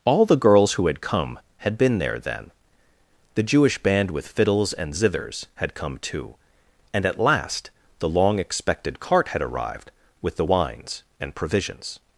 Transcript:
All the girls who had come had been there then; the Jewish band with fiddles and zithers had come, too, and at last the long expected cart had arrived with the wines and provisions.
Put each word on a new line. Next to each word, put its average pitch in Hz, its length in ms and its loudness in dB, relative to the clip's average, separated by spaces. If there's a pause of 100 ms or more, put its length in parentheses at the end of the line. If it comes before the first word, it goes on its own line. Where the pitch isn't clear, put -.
All 175 220 4
the 185 100 4
girls 104 380 6
who 92 140 0
had 73 140 -2
come 69 380 -4 (200)
had 107 180 -4
been 127 220 2
there 60 200 -4
then; 55 320 -10 (840)
the 110 80 2
Jewish 143 340 4
band 98 340 2
with 71 160 -6
fiddles 104 460 0
and 76 200 -8
zithers 85 520 -2 (100)
had - 200 -6
come, 69 240 -8
too, 60 360 -10 (580)
and 98 120 0
at 92 140 0
last 113 500 0 (300)
the 82 100 -2
long 95 300 2
expected - 600 -4
cart - 300 0
had - 120 -4
arrived 62 500 -8 (300)
with 87 160 -4
the 85 80 0
wines 78 600 -2 (160)
and 69 160 -8
provisions. - 640 -4 (180)